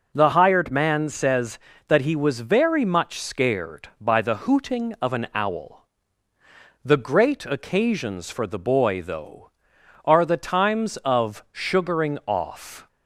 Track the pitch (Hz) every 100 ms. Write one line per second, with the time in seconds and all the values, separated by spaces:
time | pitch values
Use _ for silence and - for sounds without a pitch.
0 | _ 139 151 151 190 185 - 135 156 151
1 | 151 - 139 127 117 - _ - _ 151
2 | 135 160 147 120 117 220 330 320 214 175
3 | 143 - - - 127 98 80 76 - _
4 | 110 113 110 107 - 277 - 247 233 214
5 | 127 123 113 104 101 85 71 - _ _
6 | _ _ _ _ _ - - _ 123 143
7 | 113 156 254 285 - 139 - 185 233 190
8 | 117 92 - - 110 98 90 135 113 95
9 | 85 80 73 - - _ _ _ _ -
10 | - 160 165 170 - 185 202 220 220 -
11 | 135 123 110 104 _ - - 190 175 165
12 | 151 143 - 98 78 - - - - _